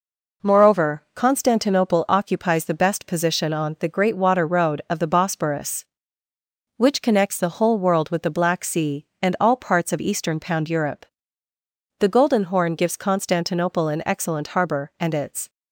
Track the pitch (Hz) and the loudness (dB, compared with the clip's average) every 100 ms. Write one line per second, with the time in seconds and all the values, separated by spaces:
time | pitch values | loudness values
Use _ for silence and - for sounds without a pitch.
0 | _ _ _ _ 202 202 208 190 151 151 | _ _ _ _ 2 6 8 6 0 -2
1 | _ - 247 269 262 226 214 185 185 170 | _ 0 0 2 2 2 2 0 2 0
2 | - 190 - 185 - 165 - 160 185 - | 2 0 0 -4 0 -2 -2 0 0 0
3 | - 170 165 - 156 156 151 156 165 190 | -8 -2 -2 -2 -2 -2 -4 -4 -4 0
4 | 214 185 190 185 160 175 165 147 - 160 | 0 2 2 2 0 0 0 -2 -6 -4
5 | 165 175 190 - 151 143 - - _ _ | 2 2 0 -2 -4 -4 -6 -10 _ _
6 | _ _ _ _ _ _ _ _ 247 - | _ _ _ _ _ _ _ _ 2 2
7 | - 202 202 - 175 - 220 220 180 170 | 0 2 0 -2 -4 0 0 2 2 2
8 | 156 165 170 156 175 180 - 170 151 143 | 0 -2 -2 0 0 0 -4 -2 -2 -4
9 | _ _ 185 - 220 254 - 180 - 170 | _ _ -2 2 2 2 0 0 0 -4
10 | 190 208 - 156 - 160 156 165 147 - | -2 -4 -4 -6 -4 -4 -2 -2 -2 -6
11 | - _ _ _ _ _ _ _ _ _ | -16 _ _ _ _ _ _ _ _ _
12 | 202 240 285 226 175 190 170 165 170 - | 2 4 4 2 0 0 0 -2 -4 -2
13 | 202 196 - 175 170 175 175 - 156 156 | -4 -4 -2 -2 -2 -4 -2 -2 -2 -4
14 | - 190 - 156 151 190 175 147 143 _ | -4 -6 -4 -6 -4 -4 -2 -4 -6 _
15 | 170 156 131 - - _ _ | -4 -4 -6 -10 -14 _ _